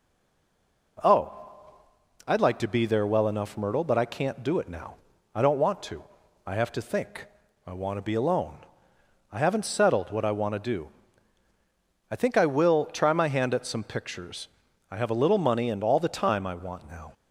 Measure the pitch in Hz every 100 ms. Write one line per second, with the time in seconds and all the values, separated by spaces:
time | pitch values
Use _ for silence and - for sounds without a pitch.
0 | _ _ _ _ _ _ _ _ _ -
1 | 180 175 - - - - - - _ _
2 | _ _ - 208 160 - 113 120 113 110
3 | 104 110 107 107 104 - 101 120 165 113
4 | 123 - 135 - 123 170 - 85 - -
5 | _ _ _ 107 135 143 160 202 - 80
6 | - - _ _ - 101 120 - - 202
7 | - - - _ _ _ - 92 95 101
8 | 98 110 143 180 80 73 - _ _ _
9 | _ _ _ 104 156 214 - - 202 117
10 | 87 107 107 104 104 104 110 104 73 -
11 | _ _ _ _ _ _ _ _ _ _
12 | _ 107 247 233 165 135 170 156 143 -
13 | 156 165 160 135 127 123 - 117 104 -
14 | - - 87 - - _ _ _ _ 98
15 | 117 117 147 208 139 117 120 101 107 147
16 | 165 - 190 104 95 87 90 87 76 82
17 | 76 - _